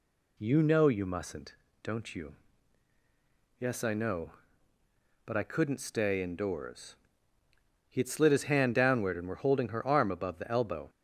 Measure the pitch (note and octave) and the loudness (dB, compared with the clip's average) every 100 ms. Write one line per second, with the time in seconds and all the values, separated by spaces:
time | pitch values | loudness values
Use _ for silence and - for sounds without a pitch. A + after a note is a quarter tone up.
0 | _ _ _ _ G#2+ D3 D#3 D#3+ D3+ G#2 | _ _ _ _ 2 4 6 6 6 4
1 | F#2+ F2+ D#2+ D#2 D2 - _ _ - A2 | -2 -4 -6 -14 -16 -20 _ _ -6 -6
2 | G2+ F#2+ D2 D2 _ _ _ _ _ _ | -6 -10 -12 -16 _ _ _ _ _ _
3 | _ _ _ _ _ _ B2 A#2+ A#2 G#2+ | _ _ _ _ _ _ -6 -2 -2 0
4 | A2+ F2 D#2+ - _ _ _ _ _ _ | -2 -2 -6 -14 _ _ _ _ _ _
5 | _ _ - G#2+ G2+ - D3 C3+ - A#2 | _ _ -6 -4 -4 -2 -2 -2 -4 -2
6 | G#2 F#2+ F2+ F2 G2+ E2 B1 - - - | 0 0 -2 -4 -4 -4 -8 -14 -20 -20
7 | _ _ _ _ _ _ _ _ _ C3 | _ _ _ _ _ _ _ _ _ -4
8 | B2 - D3+ C#3 - C#3+ B2+ A#2+ C3 B2+ | -4 4 4 4 2 2 2 4 4 4
9 | F#2+ F2 F2+ F#2+ C#3 C3+ A#2 A2+ B2+ D3 | 0 -2 -6 -2 0 0 0 -4 0 2
10 | G#2+ E2+ F#2 E2+ - A#2 G#2+ E2 C#2+ _ | 2 -2 -4 -6 -2 -2 0 -6 -8 _